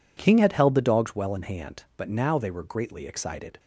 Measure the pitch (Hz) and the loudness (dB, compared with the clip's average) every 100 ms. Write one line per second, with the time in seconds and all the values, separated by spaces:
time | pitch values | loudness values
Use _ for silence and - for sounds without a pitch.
0 | _ - 185 226 202 - 143 135 123 113 | _ 0 4 6 4 6 4 4 2 2
1 | 113 104 98 98 90 92 71 - _ - | 0 -4 -6 -6 -8 -10 -10 -16 _ -12
2 | 92 107 139 156 104 87 85 113 117 - | -6 -2 0 -2 -4 -8 -8 -8 -8 -10
3 | 69 - - 71 71 - | -12 -10 -10 -10 -12 -16